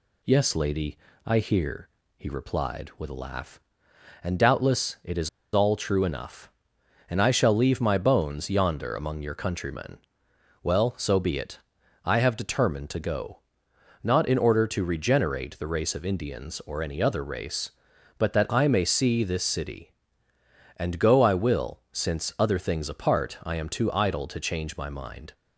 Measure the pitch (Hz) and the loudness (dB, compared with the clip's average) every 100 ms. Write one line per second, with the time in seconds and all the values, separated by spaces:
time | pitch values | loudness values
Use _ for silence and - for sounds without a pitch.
0 | _ _ - 135 - 80 73 73 73 - | _ _ 2 2 4 0 0 0 -4 -8
1 | _ _ - 113 - 101 71 - - _ | _ _ 0 0 4 2 2 -6 -14 _
2 | _ _ 71 69 - 80 65 - - - | _ _ -8 -8 -4 -2 -2 -6 -12 -10
3 | 71 65 65 64 - - _ _ _ _ | -10 -8 -8 -10 -12 -20 _ _ _ _
4 | - - 87 90 120 135 131 127 - - | -20 -8 -4 4 4 6 2 0 -2 -8
5 | - 85 78 _ _ 101 104 104 - 98 | -4 -4 -4 _ _ 2 2 2 0 0
6 | 92 69 60 - - _ _ _ _ _ | 0 -2 -10 -16 -20 _ _ _ _ _
7 | _ 90 113 127 120 107 127 131 113 98 | _ 2 2 4 4 4 2 2 2 2
8 | 110 127 76 73 - 98 92 76 62 52 | 4 2 0 -6 -2 2 2 0 -6 -6
9 | 76 78 73 73 95 90 82 69 50 - | -4 -4 -6 -4 -4 -4 -6 -8 -12 -16
10 | _ _ _ _ _ _ 85 92 120 - | _ _ _ _ _ _ 0 2 2 -2
11 | - 98 90 69 - - _ _ _ _ | 0 2 2 -2 -6 -14 _ _ _ _
12 | - 113 123 110 - - 117 71 73 87 | 0 2 2 0 -6 0 0 0 -6 -6
13 | 82 71 57 - _ _ _ _ _ _ | -4 -6 -6 -12 _ _ _ _ _ _
14 | - 135 - 131 117 110 110 - 87 82 | 0 2 2 4 4 4 2 0 -2 -2
15 | 82 135 80 67 65 - 78 82 80 - | 2 2 2 -2 -8 -8 -4 -4 -4 -4
16 | 90 95 73 62 71 - - 76 78 71 | -4 -4 -6 -8 -12 -12 -8 -6 -6 0
17 | 117 90 69 62 53 - - _ _ _ | 0 -2 -6 -8 -8 -8 -10 _ _ _
18 | _ _ 107 107 107 120 147 110 87 - | _ _ 2 2 2 4 4 4 2 2
19 | 127 117 98 90 - - 73 50 - _ | 2 2 0 -2 -2 -4 -6 -10 -16 _
20 | _ _ _ _ _ _ - - 87 85 | _ _ _ _ _ _ -20 -6 -4 2
21 | 110 131 117 92 117 95 60 - _ - | 6 6 6 4 2 0 -2 -10 _ -6
22 | - 82 - - 107 92 - 82 73 - | -2 -2 -6 0 2 2 0 -4 -4 -4
23 | - 98 64 - 82 82 78 - 110 95 | 0 0 -2 -8 -6 -4 -4 -2 -2 0
24 | 104 82 - - - 82 78 - 71 71 | 0 -2 -6 -8 -6 -4 -6 -8 -8 -8
25 | 64 64 82 _ _ | -10 -14 -18 _ _